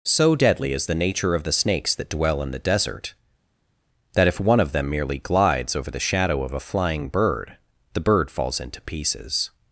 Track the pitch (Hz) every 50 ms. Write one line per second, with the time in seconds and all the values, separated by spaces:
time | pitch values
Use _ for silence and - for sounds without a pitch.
0 | _ - - - 156 160 160 131 135 117 92 - 69 69 67 67 - - 82 80
1 | 87 92 92 - - 92 85 82 78 80 78 - - 107 95 76 - - - -
2 | - - - 76 78 78 78 69 71 67 65 67 - 90 95 101 - - - -
3 | - - - _ _ _ _ _ _ _ _ _ _ _ _ _ _ _ _ _
4 | _ _ - 95 90 87 - - 98 104 120 117 92 71 - 73 69 71 73 73
5 | 73 67 71 67 _ - 87 92 101 90 71 64 62 - - 71 65 - 67 67
6 | - - - 92 92 92 76 67 67 64 67 69 - - - 98 92 85 80 76
7 | 71 67 - 92 110 98 67 53 50 - - _ _ _ _ _ _ _ _ 85
8 | 80 107 107 92 78 76 - - 65 65 - - 65 62 - - _ - 85 76
9 | 73 - - 60 - 80 - - - - _ _ _ _